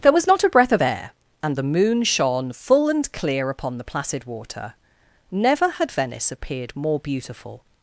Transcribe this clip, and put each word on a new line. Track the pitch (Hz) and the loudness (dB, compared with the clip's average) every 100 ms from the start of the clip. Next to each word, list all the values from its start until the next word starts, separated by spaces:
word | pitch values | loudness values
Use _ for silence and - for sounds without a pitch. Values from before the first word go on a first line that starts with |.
There | 285 | 6
was | 330 | 4
not | 330 381 | 2 2
a | 392 | 6
breath | 254 247 | 4 4
of | 214 | 2
air, | 127 101 90 _ _ _ | 2 -2 -10 _ _ _
and | 156 135 | -4 -2
the | |
moon | 135 165 214 233 | 0 2 2 2
shone | 233 - 135 127 127 | 0 0 0 0 -4
full | - - 269 302 | -10 4 4 4
and | 311 285 | 0 -2
clear | - 160 135 135 | -4 -2 0 -2
upon | - 135 123 | -4 -6 -6
the | |
placid | - 147 - 139 | -6 -6 -6 -8
water. | 123 113 110 117 110 - _ _ _ _ _ | -8 -12 -12 -12 -12 -14 _ _ _ _ _
Never | 190 233 294 349 | 0 2 2 0
had | - 320 | 0 -4
Venice | - 131 113 - | -2 -4 -4 -8
appeared | - - 131 120 | -8 -8 -8 -8
more | - 151 151 | -4 -2 -2
beautiful. | 147 131 - 120 107 110 _ _ | -2 -6 -6 -14 -14 -18 _ _